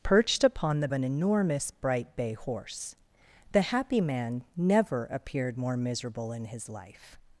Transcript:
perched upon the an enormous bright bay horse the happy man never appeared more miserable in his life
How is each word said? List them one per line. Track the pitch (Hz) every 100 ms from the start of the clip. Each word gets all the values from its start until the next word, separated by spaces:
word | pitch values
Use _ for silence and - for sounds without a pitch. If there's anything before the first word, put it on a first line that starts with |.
perched | - 202 233 -
upon | 262 - 156 151
the | 147
an | 135
enormous | 127 143 185 208 185 143 -
bright | _ 135 123 117
bay | - 117
horse | 110 - 110 - - - - _ _ _ - -
the | 202
happy | 180 247 269 240
man | 160 127 117 123 - 175
never | 180 208 214 127 117
appeared | 131 - 143 127 120
more | 127 123
miserable | 123 120 123 113 113
in | 117
his | 110 117 -
life | 104 92 - - - - -